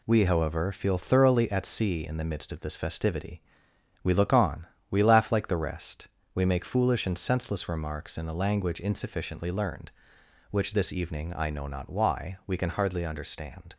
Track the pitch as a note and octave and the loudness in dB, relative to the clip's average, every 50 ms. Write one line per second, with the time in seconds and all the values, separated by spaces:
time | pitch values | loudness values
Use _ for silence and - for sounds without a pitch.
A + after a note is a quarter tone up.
0 | _ - A#2 A2+ G2+ F2+ F2+ E2 D#2+ D#2 D#2 E2 E2+ G2 F#2+ - - G2 F#2 F2+ | _ 4 4 4 6 6 4 4 2 2 0 0 -2 -2 -2 -2 0 0 0 0
1 | - - C3 C3+ C3+ C3 B2+ A#2+ A#2 - G2+ F#2+ - - - - A2+ G2+ F2 D#2+ | 2 2 4 6 6 6 6 4 2 2 -2 -4 -2 -4 -2 0 0 0 0 -2
2 | D#2 D#2 D#2+ D#2+ D#2+ D#2+ D#2 D2+ - - D#2+ D#2+ - D#2 - - - D#2 - - | -4 -4 -4 -4 -2 -4 -4 -6 -6 -8 -10 -8 -6 -6 -4 -4 -4 -4 -2 0
3 | - G#2+ E2+ D#2 - - - - _ _ _ _ _ _ _ _ _ _ _ _ | 0 0 0 -2 -8 -8 -14 -16 _ _ _ _ _ _ _ _ _ _ _ _
4 | _ F#2 F2+ F#2 G2+ - C3 B2 G#2+ D#2 D2 D#2+ E2 - _ _ _ _ - G2+ | _ 2 4 4 4 6 6 6 6 4 0 -6 -12 -16 _ _ _ _ 2 4
5 | G#2 A2 A2+ A2 - - A#2 G#2+ - - F#2 E2 D#2 C#2 C#2+ D2+ - - - - | 6 8 8 8 6 4 -2 -2 0 0 -2 0 0 -4 -6 -8 -10 -10 -10 -12
6 | - - _ _ _ _ _ F#2+ F#2 F#2 F2+ F2 - - - B2+ B2 B2+ B2 A#2 | -14 -18 _ _ _ _ _ 0 2 4 2 2 0 0 0 2 2 4 2 0
7 | - F#2 F2 - - - B2+ B2 - - G2+ F#2 - - E2+ D#2+ D#2 D2+ D2+ D2+ | 0 -2 -2 -2 0 0 0 0 0 -4 -4 -4 -2 -4 -4 -4 -4 -4 -6 -8
8 | - - - E2+ E2 D#2+ D#2 E2+ F#2+ G2+ G#2 G#2 F#2 F2+ E2 - - G2+ G#2 - | -8 -8 -8 -6 -6 -4 -2 -2 0 0 0 0 0 -2 -2 -2 -2 -2 -2 -2
9 | - - - E2+ D2+ - E2 D#2 E2+ F2 F2+ G2+ G#2 F2 C#2 - - - _ _ | -4 -4 -4 -6 -6 -6 -8 -6 -6 -4 -2 -2 -2 -4 -4 -8 -14 -18 _ _
10 | _ _ _ _ _ _ _ _ _ _ - G2+ F#2+ - - G2+ F#2 - - F2 | _ _ _ _ _ _ _ _ _ _ -2 -2 -2 2 0 2 0 2 0 -2
11 | F2 D#2+ D#2+ D2+ D#2 E2+ F2 - D#2+ D#2 D2+ D2 C#2+ C#2 C#2 C2+ C#2 - E2+ G2 | -4 -4 -4 -6 -6 -6 -4 -4 -4 -4 -2 -4 -6 -6 -8 -8 -10 -6 -2 0
12 | A2 F#2+ D2 - D2 E2 G2 - _ - F#2+ - F#2 E2+ - - G2 F#2+ F#2 F2 | 0 0 0 -2 -6 -10 -12 -12 _ -6 -4 -2 -2 -4 -2 -2 -2 -2 -2 -2
13 | E2+ D#2+ D#2 D2 C#2 - - - D#2 C#2 - - - - - | -4 -4 -6 -6 -6 -8 -8 -8 -10 -12 -12 -16 -18 -18 -18